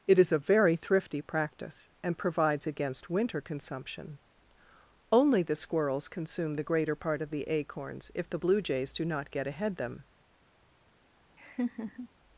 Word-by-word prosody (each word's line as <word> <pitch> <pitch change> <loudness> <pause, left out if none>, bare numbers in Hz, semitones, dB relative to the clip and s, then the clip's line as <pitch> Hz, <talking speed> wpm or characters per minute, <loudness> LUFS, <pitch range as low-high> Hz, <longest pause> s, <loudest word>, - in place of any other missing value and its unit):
It 190 -1 +8
is 180 -2 +8
a 160 - +6
very 180 +3 +6
thrifty 170 -3 +1
practice 155 0 -5
and 175 -2 -1
provides 160 -4 +1
against 145 -3 -4
winter 190 -3 0
consumption, 145 +1 -9 0.9
only 240 -4 +7
the 150 -2 -1
squirrels 150 -3 -1
consume 160 -2 -4
the 155 +1 -3
greater 155 -1 +1
part 155 0 -2
of 155 -1 -5
the 150 -3 -3
acorns 150 -2 -4
if 180 -1 -5
the 175 - -3
blue 180 +5 +3
jays 135 -7 -2
do 165 - -2
not 155 -3 -3
get 140 -2 -3
ahead 190 +8 -3
them. - - -7
155 Hz, 145 wpm, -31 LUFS, 145-180 Hz, 0.9 s, It